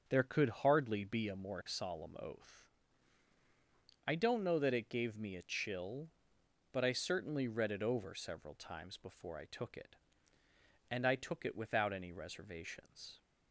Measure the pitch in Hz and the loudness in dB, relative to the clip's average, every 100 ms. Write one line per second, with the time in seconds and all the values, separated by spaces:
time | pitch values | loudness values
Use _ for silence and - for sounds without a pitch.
0 | _ 131 131 - 135 - 139 151 127 104 | _ 4 4 4 4 6 6 6 4 -2
1 | 101 117 107 95 95 92 - - 92 82 | 0 0 0 -2 -4 -6 -6 -4 -4 -4
2 | 78 - 78 - - - - _ _ _ | -6 -8 -8 -8 -16 -20 -20 _ _ _
3 | _ _ _ _ _ _ _ _ - - | _ _ _ _ _ _ _ _ -20 -8
4 | - 160 226 240 185 170 139 123 110 123 | -2 2 4 4 4 4 4 2 0 -2
5 | 117 107 107 92 - - - 92 90 131 | -2 -2 -6 -6 -4 -4 -2 -4 -4 -8
6 | 160 _ _ _ _ _ _ 135 127 123 | -10 _ _ _ _ _ _ 2 2 2
7 | - 185 107 147 127 113 107 101 107 123 | 0 0 0 -2 0 2 0 2 2 2
8 | 92 90 - 80 76 73 - 82 87 - | -2 -10 -8 -8 -10 -12 -10 -10 -10 -12
9 | 95 - 90 78 76 - 120 - - - | -14 -10 -10 -8 -10 -8 -8 -8 -16 -20
10 | _ _ _ _ _ _ - _ _ 123 | _ _ _ _ _ _ -20 _ _ 2
11 | 127 131 - 170 123 98 113 113 104 98 | 2 2 -2 -4 -4 -4 0 2 2 0
12 | 90 85 78 - 101 82 80 - - - | -6 -8 -10 -10 -10 -10 -10 -12 -16 -16
13 | - - _ _ _ | -16 -16 _ _ _